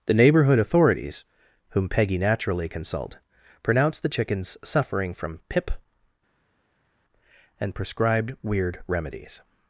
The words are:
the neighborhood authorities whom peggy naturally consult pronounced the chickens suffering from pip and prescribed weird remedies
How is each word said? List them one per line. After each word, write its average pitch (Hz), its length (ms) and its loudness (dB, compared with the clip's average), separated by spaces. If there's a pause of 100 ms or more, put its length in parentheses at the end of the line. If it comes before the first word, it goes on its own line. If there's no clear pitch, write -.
the - 60 2
neighborhood 139 460 6
authorities 107 640 2 (460)
whom 95 200 -2
peggy 95 280 0
naturally 92 500 -2
consult 80 500 -8 (460)
pronounced 127 400 2
the 156 60 -2
chickens 101 540 -4
suffering 98 500 -2
from 80 260 -10 (100)
pip - 220 -2 (1900)
and 107 160 -6
prescribed 113 580 -2 (100)
weird 95 440 -2
remedies - 540 -6 (300)